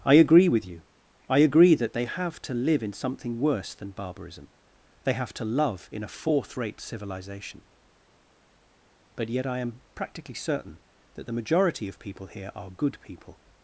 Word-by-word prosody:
I 140 - +7
agree 165 +3 +9
with 115 -4 +1
you. 85 -2 -14 0.5
I 130 - +4
agree 160 +3 +8
that 115 -5 -3
they 120 +1 -1
have 170 +5 -5
to 135 - -6
live 140 +5 +1
in 105 -2 -5
something 120 +2 -6
worse 135 -8 -1
than 100 -1 -12
barbarism. 95 -1 -12 0.5
They - - +1
have - - -5
to - - -6
love 115 -4 -2
in 105 - -8
a - - -7
fourth 145 -1 -2
rate 110 -4 -6
civilization. 100 -2 -10 1.5
But 115 - -5
yet 130 +3 -2
I 125 -1 -3
am 120 0 -7
practically - - -10
certain - - -5 0.3
that - - -13
the 115 - -7
majority 155 - +1
of 95 - -11
people 95 -2 -12
here 95 +1 -11
are 100 -1 -12
good 135 +10 -3
people. 90 -4 -18
120 Hz, 175 wpm, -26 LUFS, 100-145 Hz, 1.5 s, agree